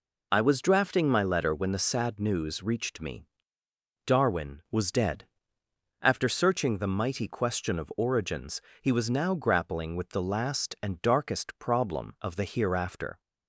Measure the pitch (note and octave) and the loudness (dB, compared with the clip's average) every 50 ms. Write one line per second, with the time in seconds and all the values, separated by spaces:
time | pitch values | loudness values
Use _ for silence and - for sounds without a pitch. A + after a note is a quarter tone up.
0 | _ _ _ _ _ _ G2 G#2 A2 C3+ C#3+ B2+ - F3 F#3+ G3 G3+ - - F#3 | _ _ _ _ _ _ 2 4 6 4 2 4 4 4 4 4 2 2 0 2
1 | D#3+ C#3+ B2+ G#2+ G2 F#2 F2+ E2+ D#2+ D#2+ D#2 D2 F#2+ F#2+ G2 F#2 - - - B2 | 2 4 4 4 4 4 2 2 2 0 0 0 0 0 0 0 0 0 0 0
2 | A#2+ A#2+ A2 G2 G2+ G#2+ G2+ E2+ D#2 D#2 - - F#2 G#2+ A#2+ A2+ - - _ - | -2 -2 -2 -2 0 0 2 0 0 -2 -4 -4 -2 -2 -2 -2 -4 -8 _ -8
3 | D#2+ C#2+ B1 A1 - _ _ _ _ _ _ _ _ _ _ _ _ _ _ _ | -8 -8 -8 -10 -14 _ _ _ _ _ _ _ _ _ _ _ _ _ _ _
4 | _ - C3 C3 C#3 B2 F#2 E2 D2 C#2+ C#2 D2+ _ _ - A2 G2+ - - B2 | _ 2 4 4 4 2 2 -2 -4 -6 -10 -14 _ _ 0 0 0 2 2 2
5 | A2+ F2 D2 - - _ _ _ _ _ _ _ _ _ _ _ _ _ _ _ | 0 0 -2 -4 -12 _ _ _ _ _ _ _ _ _ _ _ _ _ _ _
6 | - C3 C3 - C3+ A#2+ - - F3 F#3 F#3 - - C3 A2 F#2 G2+ G2 F#2+ G2 | 2 2 2 4 0 0 0 2 2 2 2 2 -2 -2 -2 0 -2 -2 0 0
7 | A2 C3 C3 - A#2 - - - B2 A#2+ - - - - F#2+ E2 D2+ - - - | -2 -2 -2 -4 -6 -8 -4 -4 -2 -2 -2 -4 -4 -2 -4 -4 -4 -6 -4 -2
8 | A2+ B2 C3 A#2 F#2+ - E2+ C#2 C2 - - - _ - - - _ C#3 B2 A#2+ | -2 0 0 0 0 -2 -6 -6 -6 -8 -10 -10 _ -16 -20 -4 _ 0 2 2
9 | A2+ A2+ A#2+ C3+ D#3+ F#3 F#3+ D#3 - A#2 G2 F2 E2+ - F2+ E2 D#2+ D#2+ E2+ F2 | 2 0 0 0 0 0 -2 0 2 2 2 2 2 0 -4 -4 -4 -4 -4 -4
10 | F2+ _ - G2+ F2+ F#2 G2+ A2 A#2+ C3+ C3+ - - - - _ - G2+ F2+ E2 | -6 _ -4 -2 -2 0 -2 -2 -2 -2 -2 -4 -4 -6 -6 _ -6 -6 -6 -2
11 | - A#2 A#2+ D3 - - G2 - - - - _ - - A#2+ A#2+ B2 G2 D#2+ C2+ | 2 2 2 2 0 -2 -4 -4 -4 -8 -12 _ -2 0 0 0 0 0 -2 -6
12 | A1 G#1+ - _ - G2 E2+ F2+ G2+ - - B2 A2 F#2 F2+ F2+ F2+ F2 - - | -6 -8 -12 _ -8 -6 -4 -4 -6 -4 0 0 0 2 2 0 -2 -4 -6 -8
13 | - - - _ _ _ _ _ _ | -8 -8 -8 _ _ _ _ _ _